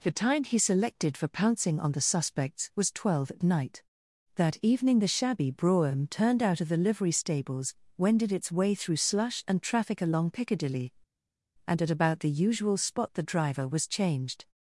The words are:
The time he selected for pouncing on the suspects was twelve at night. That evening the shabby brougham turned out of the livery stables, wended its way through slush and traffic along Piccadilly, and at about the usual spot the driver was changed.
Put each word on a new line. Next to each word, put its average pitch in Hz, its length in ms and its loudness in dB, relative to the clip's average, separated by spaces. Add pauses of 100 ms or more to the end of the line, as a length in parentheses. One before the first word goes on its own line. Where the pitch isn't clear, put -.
The 180 80 0
time 262 340 0
he 240 120 0
selected 185 580 0
for 156 120 -2
pouncing 185 520 0
on 147 120 0
the 143 100 -2
suspects - 720 -2
was 202 160 -2
twelve 147 420 0
at - 120 -6
night. 170 400 0 (520)
That 160 260 2
evening 254 380 4
the 196 120 2
shabby 202 400 0
brougham 147 560 2
turned 240 340 2
out 180 200 2
of 156 80 -4
the 170 80 2
livery 190 340 2
stables, 135 640 -4 (220)
wended 214 340 2
its 180 180 -4
way 190 260 2
through 170 200 -2
slush 220 500 -2
and 190 160 0
traffic 220 380 -2
along 165 320 0
Piccadilly, 143 640 -4 (760)
and 170 160 0
at 160 80 0
about 160 300 2
the 151 100 0
usual 202 460 0
spot - 360 -4
the 170 80 -4
driver 143 460 -2
was 151 180 -2
changed. 139 600 -4 (260)